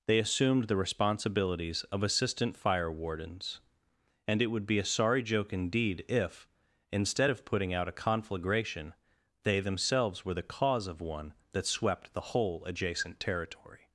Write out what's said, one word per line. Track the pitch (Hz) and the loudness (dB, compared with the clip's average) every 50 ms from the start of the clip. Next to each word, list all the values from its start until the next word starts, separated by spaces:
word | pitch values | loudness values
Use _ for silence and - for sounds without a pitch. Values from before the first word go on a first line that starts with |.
| _ | _
They | - 110 113 | 4 4 4
assumed | 110 - - - 135 131 131 131 117 | 4 2 2 2 4 4 4 4 4
the | 104 107 | 2 2
responsibilities | 95 92 - - - 104 104 107 107 - 110 98 104 98 92 90 85 85 82 82 - - | 2 2 0 0 2 2 2 2 2 -2 0 2 2 2 2 0 -2 -4 -4 -4 -6 -6
of | - 98 98 104 | -4 -2 -2 0
assistant | 98 - - 131 120 - - 120 117 - | 0 2 0 0 0 0 -2 -2 -2 -2
fire | - - 104 92 90 85 82 | -2 0 2 2 2 0 -2
wardens; | 80 80 80 82 80 78 80 85 87 95 - - - - _ _ _ _ _ _ _ _ _ _ _ _ _ | -4 -4 -4 -6 -6 -6 -8 -10 -12 -12 -12 -12 -12 -14 _ _ _ _ _ _ _ _ _ _ _ _ _
and | - 107 107 | 0 2 2
it | 120 | 2
would | 110 117 110 101 | 2 0 -2 0
be | 104 110 101 | 2 2 2
a | 95 | 2
sorry | - - - 110 110 123 135 120 | 2 2 2 4 4 4 2 2
joke | 110 113 107 101 - - | 2 0 0 0 0 -2
indeed | 92 90 87 98 117 117 104 90 87 - | -2 -2 0 2 2 2 2 0 -4 -4
if, | - 120 123 95 85 - - - _ _ _ _ _ _ _ _ _ | 0 2 2 2 0 -4 -14 -20 _ _ _ _ _ _ _ _ _
instead | - 101 101 - - - 135 143 | -2 0 0 0 2 2 2 2
of | 127 - - | 2 -2 -4
putting | - - 101 95 90 | -2 0 0 0 0
out | 90 87 87 87 | 0 0 -2 -2
a | |
conflagration | - - - 113 110 113 110 - 101 90 85 92 104 113 107 - - 85 76 78 - _ _ _ _ _ _ _ _ _ | -6 -2 0 0 0 0 -2 -4 -6 -4 0 0 0 0 0 -2 -8 -8 -10 -10 -14 _ _ _ _ _ _ _ _ _
they | _ 104 101 98 | _ 2 2 2
themselves | 95 101 95 90 - - 135 131 120 104 92 - - | 2 0 -2 0 0 2 2 2 2 0 -2 -4 -6
were | 92 87 | -4 -4
the | 87 | -4
cause | - - - - 139 139 131 117 98 95 | -4 -8 -2 0 2 2 2 0 -2 -6
of | 82 78 | -8 -8
one | 85 80 78 76 78 76 78 _ _ _ | -8 -8 -6 -8 -8 -12 -14 _ _ _
that | - 95 - | -4 -4 -2
swept | - - - 117 104 90 - - - _ | -2 -2 0 2 0 0 0 -6 -10 _
the | 90 | -8
whole | - - - 127 113 95 85 82 - | -8 -2 -2 0 0 0 -4 -6 -8
adjacent | 90 87 - 95 87 85 - - 87 - _ | -8 -6 -4 -4 -4 -2 -4 -6 -8 -8 _
territory. | - 110 92 85 82 - - - - - - - _ _ | -4 -2 -2 -2 -4 -8 -12 -20 -18 -20 -20 -20 _ _